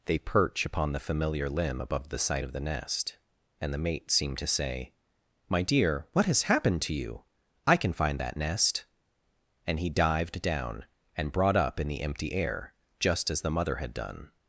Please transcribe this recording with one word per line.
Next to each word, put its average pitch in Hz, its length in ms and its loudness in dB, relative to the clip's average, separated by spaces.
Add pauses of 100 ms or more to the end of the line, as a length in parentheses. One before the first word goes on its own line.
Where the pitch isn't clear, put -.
They 80 120 2
perch - 480 2
upon 76 260 0
the 69 80 -2
familiar 78 500 0
limb 71 320 -2
above 64 300 -4
the - 100 -4
site 67 260 0
of 65 100 -6
the 69 80 -6
nest, - 560 -4 (440)
and 71 120 -2
the 71 60 -2
mate 82 320 -2
seemed 69 280 0
to - 80 -6
say, 64 460 -2 (560)
"My 90 140 2
dear, 87 500 2
what 196 140 4
has - 160 2
happened 117 400 2
to - 100 -4
you? 58 300 -6 (440)
I 170 100 6
can 95 160 0
find 73 280 0
that 62 160 -4
nest." 78 480 0 (840)
And 80 120 0
he 87 100 0
dived 80 540 2
down, 64 420 -4 (320)
and 76 160 -2
brought 95 240 4
up 73 220 2
in 73 80 -2
the 73 140 -4
empty 73 320 -4
air - 420 -4 (240)
just 87 320 2
as 78 100 0
the 80 100 0
mother 80 260 0
had 64 160 -8
done. 50 380 -10 (180)